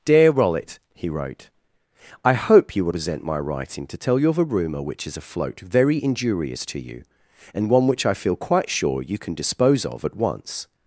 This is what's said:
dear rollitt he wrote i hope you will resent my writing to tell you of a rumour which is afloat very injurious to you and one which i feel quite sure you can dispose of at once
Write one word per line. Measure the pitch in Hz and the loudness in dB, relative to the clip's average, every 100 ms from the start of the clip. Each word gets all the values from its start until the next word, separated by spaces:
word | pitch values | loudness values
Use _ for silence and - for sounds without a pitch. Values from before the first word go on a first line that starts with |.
dear | - 156 160 | 6 6 6
rollitt | 135 101 80 - - _ | 4 2 0 -6 -20 _
he | _ 87 | _ -6
wrote | 76 67 - - _ _ _ _ _ - - | -6 -8 -12 -20 _ _ _ _ _ -20 0
i | 127 | 0
hope | 127 - 220 - | 0 6 6 6
you | 101 | -2
will | 85 | -2
resent | 85 80 76 | -2 -4 -6
my | 78 78 | -4 -4
writing | 71 71 69 - | -4 -6 -6 -10
to | 69 - | -12 -6
tell | - 127 | 0 2
you | 156 | 2
of | 160 | 2
a | |
rumour | 165 104 82 73 | 0 0 -2 -4
which | 71 - | -8 -8
is | - | -10
afloat | 76 - 87 71 - | -12 -10 -6 -6 -6
very | 92 123 139 151 | 0 2 2 2
injurious | 139 123 123 95 69 64 - | -2 -2 -2 -2 -4 -6 -10
to | 69 | -10
you | 62 60 - _ _ _ - | -10 -16 -18 _ _ _ -12
and | - 107 | -4 2
one | 127 131 | 4 4
which | 127 113 | 2 -2
i | |
feel | 98 98 87 | 0 -2 -2
quite | - 180 - | 0 -2 0
sure | - 78 65 | -2 -2 -2
you | 65 104 | -6 -8
can | - | -6
dispose | 76 71 - 127 139 | -6 -6 2 2 2
of | - 60 | -2 -6
at | 78 | -6
once | 92 110 55 - - - _ | -2 -4 -4 -12 -14 -16 _